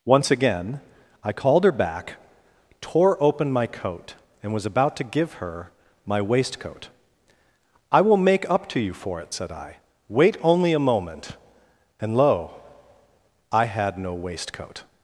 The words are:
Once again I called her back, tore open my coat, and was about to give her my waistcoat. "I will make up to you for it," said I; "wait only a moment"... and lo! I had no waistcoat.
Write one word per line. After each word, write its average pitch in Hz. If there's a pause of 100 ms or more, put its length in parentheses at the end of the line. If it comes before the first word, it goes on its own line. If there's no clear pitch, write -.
Once 135
again 123 (420)
I 107
called 139
her 196
back, 85 (680)
tore 180
open 147
my 120
coat, - (260)
and 104
was 104
about 127
to -
give 147
her 85 (340)
my 104
waistcoat. 104 (1000)
"I 143
will 208
make 190
up 185
to -
you 98
for 87
it," -
said 85
I; 76 (300)
"wait 156
only 170
a 151
moment"... 95 (640)
and 110
lo! 120 (880)
I 113
had 101
no 92
waistcoat. - (200)